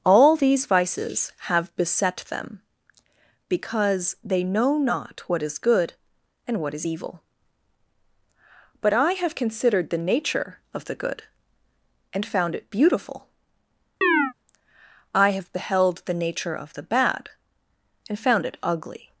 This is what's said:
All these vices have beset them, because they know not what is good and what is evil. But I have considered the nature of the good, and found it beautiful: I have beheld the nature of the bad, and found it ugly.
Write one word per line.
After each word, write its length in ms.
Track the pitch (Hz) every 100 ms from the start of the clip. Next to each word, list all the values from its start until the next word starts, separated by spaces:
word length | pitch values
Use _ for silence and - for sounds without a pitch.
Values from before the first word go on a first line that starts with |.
All 320 | 180 202 285
these 300 | 320 269 269
vices 640 | - 185 180 - - - - _
have 340 | - 170 170
beset 500 | - 175 - 185 - -
them, 360 | - - - _ _ _ _ _ _ _ _ _
because 680 | 175 - 226 202 190 175 -
they 200 | - 185
know 360 | 185 196 254 302
not 420 | 269 165 117 - -
what 160 | 165
is 160 | 151 -
good 340 | 233 220 170 _ _ _ _ _ -
and 120 | 226
what 140 | 147
is 140 | 147 175
evil. 340 | 165 - 170 _ _ _ _ _ _ _ _ _ _ _ _ _ - _ _
But 120 | 214
I 200 | 214 302
have 220 | 381 359
considered 560 | - 226 220 247 202 -
the 80 | 165
nature 580 | 170 254 - - - - _
of 120 | 151
the 100 | -
good, 260 | 135 - - - _ _ _ _ _ _ _ _
and 120 | 196
found 300 | 208 202 170
it 160 | - _
beautiful: 560 | 196 311 196 - - _ _ _ _ _ _ _ _ - 311 262 - _ _ _ _ - - _
I 180 | 190 202
have 220 | 190 185
beheld 500 | 180 - 190 185 175
the 100 | -
nature 400 | 175 170 165 175
of 200 | 156 147
the 80 | -
bad, 480 | 160 254 240 - - _ _ _ _ _ _ _ -
and 80 | 208
found 300 | 262 214 131
it 100 | -
ugly. 520 | - 170 131 - - _